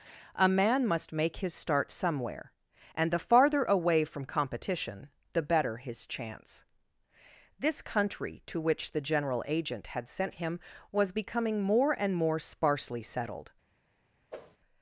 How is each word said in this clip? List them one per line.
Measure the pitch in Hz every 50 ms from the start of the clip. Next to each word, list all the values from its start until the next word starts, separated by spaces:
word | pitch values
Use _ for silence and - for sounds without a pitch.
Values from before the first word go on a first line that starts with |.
| - - - - - - -
A | - 190 190
man | 190 190 196 214 247 277 262
must | 214 170 165 - -
make | 160 156 156 170 -
his | - 202 180 -
start | - - - 151 139 - -
somewhere, | - - - 175 156 139 123 113 - - - - _ _ _ _ _ _ - - -
and | - 165 165
the | 165 170
farther | - - 233 247 262 294 285 285 -
away | - 202 185 165 175 165 160 156
from | - - 143 135
competition | - - 156 143 135 127 117 - - 143 - - - 101 98 - - _ _ _ _ _
the | 170
better | 151 147 170 160 143 120 113
his | 117 127 139 117 - -
chance. | - - - 120 110 - - - - - - - _ _ _ _ _ _ _ _ _ _ _ - - - - - _ _
This | _ - - - -
country | - - - 214 202 202 - - 131 85 82 - _
to | - - 165
which | 156 160 156 - - -
the | - 156
general | 139 147 156 147 143 139 127 120 -
agent | - 151 165 160 - 127 104 -
had | - - 127 117
sent | - - - 190 185 -
him | - 170 160 170 175 - - - - - _
was | - 202 202 190
becoming | - 220 202 - - 240 226 220 214 208
more | 196 190 208 233 269 302
and | 285 - 202 196 190
more | 170 165 160 160 160
sparsely | - - - _ - 151 143 139 - - 123 120
settled. | 110 - - - 117 110 92 - 76 - _ _ _ _ _ _ _ _ _ _ _ _ _ _ _ _ - - - - _ _ _ _ _ _